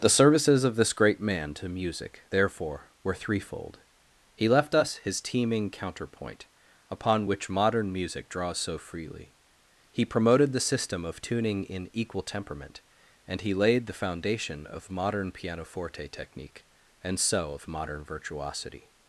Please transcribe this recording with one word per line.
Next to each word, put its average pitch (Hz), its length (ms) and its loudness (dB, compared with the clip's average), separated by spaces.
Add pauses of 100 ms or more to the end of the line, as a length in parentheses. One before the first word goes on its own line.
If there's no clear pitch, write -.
The - 80 6
services 147 540 8
of 120 140 2
this 113 160 2
great 107 280 4
man 85 320 -2
to 92 160 -8
music, 90 600 -6
therefore, 92 600 0 (140)
were 92 120 0
threefold. - 680 -4 (520)
He 107 140 0
left 139 260 4
us 156 220 2
his - 240 -6
teeming 113 520 -2
counterpoint, - 760 -10 (420)
upon 107 380 2
which 98 240 -2
modern 104 420 2
music 90 380 -6
draws 87 300 -4
so 82 180 -4
freely; 80 560 -12 (580)
he 120 140 0
promoted 123 460 6
the 127 80 -2
system - 440 -2
of 82 160 -8
tuning 110 440 -2
in 92 320 -8
equal 110 300 -4
temperament; 73 580 -10 (440)
and 98 180 -6
he 104 100 0
laid 113 340 4
the 98 160 -8
foundation 87 640 -4
of - 240 -14
modern 95 400 -2
pianoforte 82 760 -10
technique, - 580 -14 (340)
and 92 160 -4
so 85 360 0
of - 160 -12
modern 76 340 -6
virtuosity. 73 880 -10 (180)